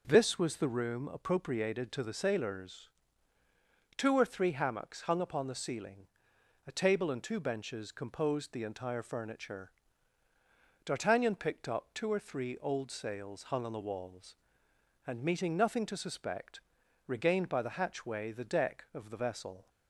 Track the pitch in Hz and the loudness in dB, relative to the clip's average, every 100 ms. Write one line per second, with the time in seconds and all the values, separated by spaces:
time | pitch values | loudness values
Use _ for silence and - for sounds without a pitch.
0 | - 208 226 - 165 - 147 117 120 120 | 10 8 8 2 0 2 2 2 0 -2
1 | 147 170 - 180 - 117 107 110 123 - | -4 -6 0 0 2 0 0 -2 -4 -4
2 | 113 104 190 196 110 95 92 - - _ | -4 0 2 2 0 -4 -10 -16 -20 _
3 | _ _ _ _ _ _ _ _ _ - | _ _ _ _ _ _ _ _ _ 0
4 | 269 269 233 - 180 135 143 107 - - | 4 6 4 4 0 2 0 0 -8 -6
5 | - 170 170 151 135 127 - 117 101 98 | 0 2 2 -2 -4 -4 -4 -6 -6 -14
6 | 95 _ _ _ _ _ - - 190 190 | -20 _ _ _ _ _ -10 2 4 4
7 | 175 123 - 220 131 113 - 117 104 - | 2 0 -2 -2 0 -2 -4 -8 -8 -8
8 | 123 - 151 147 - 127 107 107 127 120 | -8 0 2 2 -2 -6 -6 -4 -4 -4
9 | - 123 110 110 - 98 95 _ _ _ | -4 -4 -4 -8 -8 -10 -10 _ _ _
10 | _ _ _ _ _ _ _ _ - 139 | _ _ _ _ _ _ _ _ -2 2
11 | 190 240 240 196 160 - - 113 - - | 6 6 4 2 -2 -2 -4 -4 -4 -6
12 | 220 208 - 143 123 127 147 139 135 - | -2 -2 -2 -4 -4 -4 -2 -2 -2 -6
13 | 113 101 101 101 - 131 117 110 101 95 | -4 -4 -8 -12 -4 -2 -2 -4 -4 -4
14 | 90 92 - - _ _ _ _ _ _ | -6 -14 -20 -20 _ _ _ _ _ _
15 | - 120 147 175 180 160 226 240 208 196 | -8 -2 -2 0 0 2 2 2 -2 -4
16 | 170 - 104 92 - - _ _ _ _ | -6 -6 -6 -6 -8 -20 _ _ _ _
17 | - 120 165 185 180 131 117 - 180 - | -6 2 4 4 2 0 -2 -2 -4 -4
18 | 123 107 110 110 123 170 131 - - 151 | -6 -4 -4 -6 0 2 2 -2 -12 -12
19 | 110 107 123 110 98 95 - _ | -10 -2 -2 -2 -10 -12 -20 _